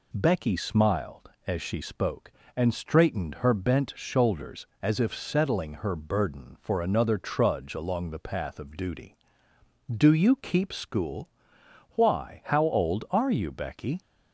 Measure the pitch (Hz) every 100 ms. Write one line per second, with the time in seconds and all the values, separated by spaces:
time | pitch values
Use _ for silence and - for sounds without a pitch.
0 | _ 104 143 180 117 92 - 107 107 85
1 | - - - _ - 85 - 85 - -
2 | 92 - - _ - - 120 - - 156
3 | 170 - 80 - 127 107 95 131 139 -
4 | - 135 120 82 64 - - _ 98 107
5 | 113 - - 147 151 107 78 76 107 82
6 | 80 101 98 69 62 - - 95 87 107
7 | 113 107 - - 113 73 69 82 82 90
8 | 87 78 - 92 73 - 73 80 92 78
9 | - _ _ _ _ _ _ _ - 110
10 | 151 156 202 269 - 180 196 - - 110
11 | 80 69 - _ _ _ - - _ -
12 | 226 95 - - - 147 156 117 82 101
13 | - 208 269 160 78 71 71 - 110 180
14 | _ _ _